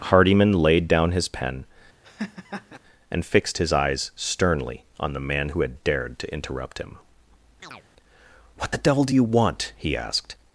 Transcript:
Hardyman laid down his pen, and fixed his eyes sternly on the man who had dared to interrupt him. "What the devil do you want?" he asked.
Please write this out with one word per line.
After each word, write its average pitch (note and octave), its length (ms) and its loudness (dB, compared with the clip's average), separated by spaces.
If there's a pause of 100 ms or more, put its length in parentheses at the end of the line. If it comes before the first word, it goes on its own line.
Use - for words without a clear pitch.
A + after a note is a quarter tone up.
Hardyman G2 500 6
laid E2 340 4
down E2 240 2
his F2+ 160 -2
pen, C2 380 -8 (1500)
and E2 140 -4
fixed - 340 0
his E2 140 0
eyes C#2+ 420 0
sternly D2 720 -2 (140)
on D2 140 -4
the C2+ 80 -6
man C#2+ 300 -4
who D#2+ 140 -2
had B1+ 220 -4
dared B1 360 -4
to - 140 -10
interrupt C2 440 -10
him. - 200 -12 (1600)
"What - 160 -4
the - 60 -4
devil C#3+ 260 2
do C3 120 0
you C3 100 6
want?" A2 540 2
he C#2 200 -4
asked. - 380 -6 (200)